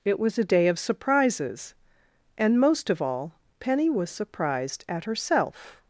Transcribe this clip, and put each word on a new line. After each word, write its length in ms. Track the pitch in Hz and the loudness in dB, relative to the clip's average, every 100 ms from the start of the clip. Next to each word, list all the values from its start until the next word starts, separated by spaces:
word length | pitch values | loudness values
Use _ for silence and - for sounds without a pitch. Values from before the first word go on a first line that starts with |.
It 160 | 202 196 | -2 0
was 200 | 220 240 | 0 0
a 40 | |
day 240 | 196 180 175 | 2 4 4
of 120 | 170 | 0
surprises, 960 | - 214 - 277 254 - 135 110 - _ _ _ _ _ _ | -4 -4 2 2 2 0 -6 -8 -14 _ _ _ _ _ _
and 240 | - 220 240 | -2 2 4
most 300 | 277 320 - | 4 2 -2
of 140 | 165 | -2
all 320 | 139 127 156 _ _ _ | -2 -4 -8 _ _ _
Penny 280 | 254 269 320 | -2 0 2
was 220 | 247 175 | 0 -4
surprised 760 | - 214 - 156 131 135 - - | -6 -10 -4 -2 -2 -4 -10 -8
at 180 | 170 | -6
herself. 800 | 220 220 - 294 151 - - - | -4 -6 0 2 2 -4 -20 -20